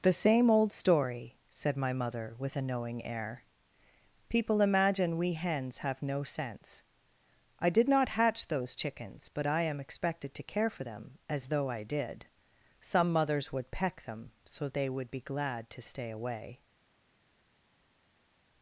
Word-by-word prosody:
"The 185 0 +7
same 225 +6 +8
old 215 -1 +6
story," 125 - +3 0.2
said 145 -2 -1
my 130 -1 -1
mother 120 -3 -5
with 135 0 -5
a 140 - -2
knowing 120 -2 -5
air. 115 +1 -7 0.9
"People 220 -2 +3
imagine 195 -3 +3
we 175 +1 0
hens 155 -7 -3
have 135 -2 -4
no 140 0 -3
sense. 140 - -2 0.8
I 175 - +3
did 230 +8 +4
not 270 -5 +3
hatch 230 0 +3
those 130 -6 -1
chickens, - - -5
but 145 - -5
I 150 +3 +2
am 155 -3 -2
expected 140 0 -2
to - - -6
care 220 +2 -1
for 135 - -9
them, 115 +4 -13
as 145 -4 -1
though 145 -2 0
I 115 -4 -5
did. 145 +7 -5 0.5
Some 175 -1 +5
mothers 150 -3 +1
would 130 -1 -6
peck 185 -2 -3
them 115 +1 -12
so 145 -2 -1
they 140 0 -2
would 130 -2 -6
be 135 - -6
glad 130 -4 -5
to 125 - -6
stay 120 0 0
away." 115 +1 -8
140 Hz, 160 wpm, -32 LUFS, 125-175 Hz, 0.9 s, same